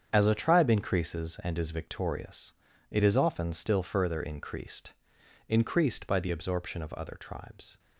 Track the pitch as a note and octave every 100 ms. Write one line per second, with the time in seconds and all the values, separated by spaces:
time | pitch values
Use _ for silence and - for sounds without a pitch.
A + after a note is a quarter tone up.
0 | _ G#2+ G#2 G#2+ - F3 C3+ G#2+ - F2+
1 | E2 E2 E2 - F2+ E2 D#2 D#2+ - -
2 | F2+ D2 - - - _ _ _ _ A2
3 | G2+ A2+ D#3+ - E2+ E2+ - G2 F2+ G2
4 | F2+ D#2+ D2 D2+ - - - - - _
5 | _ _ - - _ A2+ A#2 E3+ D3 -
6 | - G2 F2 E2 - F2+ - F2 D#2 -
7 | E2 - - - - G#2 - - _